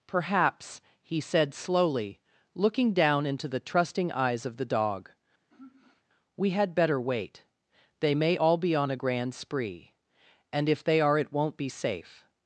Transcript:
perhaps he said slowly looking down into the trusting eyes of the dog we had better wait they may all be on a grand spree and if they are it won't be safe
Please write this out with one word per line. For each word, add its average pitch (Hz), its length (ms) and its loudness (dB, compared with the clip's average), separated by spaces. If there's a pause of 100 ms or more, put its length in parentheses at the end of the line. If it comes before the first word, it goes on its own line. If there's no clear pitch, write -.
perhaps 175 720 0 (180)
he 160 220 -4
said 151 320 2
slowly 147 640 -2 (360)
looking 220 360 2
down 151 360 4
into 139 200 -4
the 127 120 -4
trusting 175 520 -2
eyes 123 360 -2
of 117 100 -8
the 131 80 -4
dog 107 460 -2 (1200)
we 196 140 0
had 190 240 -2
better 156 260 2
wait 120 440 -4 (560)
they 147 140 2
may 160 220 2
all 165 240 2
be 170 160 0
on 143 160 0
a 135 60 -2
grand 127 420 -2
spree 104 600 -8 (540)
and 147 200 0
if 147 120 2
they 160 200 2
are 147 160 4
it 139 160 -4
won't 147 240 -2
be 139 100 -6
safe - 560 -8 (220)